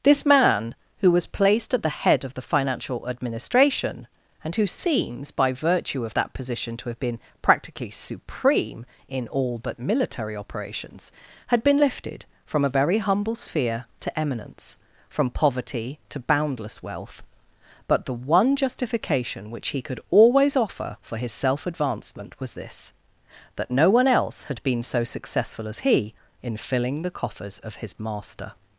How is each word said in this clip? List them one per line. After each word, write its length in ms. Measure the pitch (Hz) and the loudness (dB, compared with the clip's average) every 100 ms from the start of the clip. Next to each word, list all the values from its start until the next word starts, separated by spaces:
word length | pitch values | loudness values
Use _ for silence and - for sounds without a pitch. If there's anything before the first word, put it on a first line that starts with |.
This 220 | 285 294 | 8 8
man, 480 | 285 285 180 104 226 - _ _ | 8 6 6 2 -4 -10 _ _
who 100 | 185 | 4
was 160 | 175 - | 4 0
placed 460 | - 196 220 - | 2 2 2 0
at 100 | 247 | -2
the 60 | 156 | -2
head 360 | - 196 143 | 0 2 2
of 80 | 131 | 0
the 80 | - | -10
financial 640 | - 151 135 127 - 120 127 | -2 0 0 -4 -4 -6 -6
administration, 1000 | 120 123 113 - 240 277 - 110 107 113 _ _ _ | -6 -6 -4 0 4 4 2 -4 -6 -16 _ _ _
and 120 | 160 | -4
who 100 | 175 | 0
seems 640 | 208 - 339 277 135 120 143 | 0 0 0 0 0 -4 -6
by 220 | - 131 | 0 0
virtue 520 | 131 160 180 - 135 | 0 0 0 -2 -4
of 120 | 113 | -2
that 180 | 127 - | -2 -4
position 420 | - 127 120 - 117 | -6 -6 -4 -6 -6
to 120 | 123 | -8
have 100 | 117 | -4
been 200 | 123 117 _ _ | -4 -4 _ _
practically 480 | - 123 - - 107 | 0 2 0 -8 -8
supreme 920 | - - 107 - - 262 285 113 113 117 _ _ | -4 -6 -6 -10 0 2 2 -2 -8 -14 _ _
in 200 | 135 120 | -6 -2
all 320 | 139 131 120 | -2 -2 -2
but 200 | 120 - | -6 -4
military 560 | 131 262 208 - 110 | -2 0 0 -2 -6
operations, 760 | 104 101 107 101 - - - - - - - - | -6 -8 -8 -6 -8 -12 -6 -6 -6 -20 -20 -2
had 160 | 233 | 2
been 200 | 285 285 | 4 4
lifted 440 | 277 - - - - _ | 2 0 -10 -10 -16 _
from 180 | _ 151 | _ 0
a 60 | 139 | 2
very 300 | 135 147 214 | 2 2 2
humble 360 | 196 196 208 | 0 0 0
sphere 520 | 226 - 160 120 113 - _ | -4 -2 0 0 -2 -8 _
to 200 | - - | -6 -2
eminence, 580 | 156 120 - - - - _ _ _ | -2 -2 -8 -6 -4 -4 _ _ _
from 220 | - 127 | -2 0
poverty 680 | - 147 127 - 123 117 147 _ | 2 2 2 -4 -4 -6 -10 _
to 100 | 135 | -8
boundless 640 | - 147 151 127 107 - | 0 2 2 -4 -6 -8
wealth, 400 | 98 90 101 - - _ _ _ - - - | -8 -8 -10 -14 -18 _ _ _ -20 -20 0
but 180 | 151 | 0
the 80 | - | 0
one 420 | 120 127 170 247 | -6 2 4 4
justification 960 | 277 262 - 240 226 - 139 123 104 107 | 2 0 -2 -2 -4 0 -2 -2 -8 -10
which 200 | 113 - | -8 -4
he 120 | 139 | -4
could 200 | - 170 - | -4 -8 4
always 440 | 190 233 262 285 | 8 8 8 4
offer 420 | 277 220 - - - | 4 0 -4 -8 -8
for 160 | - 110 | -8 -6
his 140 | 120 | -2
self 340 | - 135 139 | 0 2 0
advancement 760 | - - 143 107 - 104 101 - | -4 -2 -2 0 -4 -6 -14 -4
was 140 | 123 | -4
this, 380 | - 95 - - _ _ _ _ - - | -2 -2 -2 -2 _ _ _ _ -20 -14
that 180 | - - | -6 -2
no 200 | 127 165 | 4 6
one 180 | 233 262 | 6 4
else 360 | 202 101 - - | 2 2 -4 -6
had 120 | 127 | -4
been 200 | 131 120 | -2 0
so 220 | - 127 | 0 0
successful 640 | 117 - - 131 113 - 107 | -2 -4 -2 -2 -2 -6 -6
as 120 | 107 | -2
he 340 | 269 208 107 - _ _ | 2 2 0 -10 _ _
in 140 | 123 110 | -6 -6
filling 460 | - 127 123 143 | -2 -2 0 -2
the 80 | 175 | -4
coffers 500 | - 120 - 101 - | -4 -6 -6 -6 -6
of 160 | 110 - | -6 -8
his 180 | 107 - | -8 -6
master. 560 | 110 104 - - 98 - _ | -4 -4 -6 -8 -12 -14 _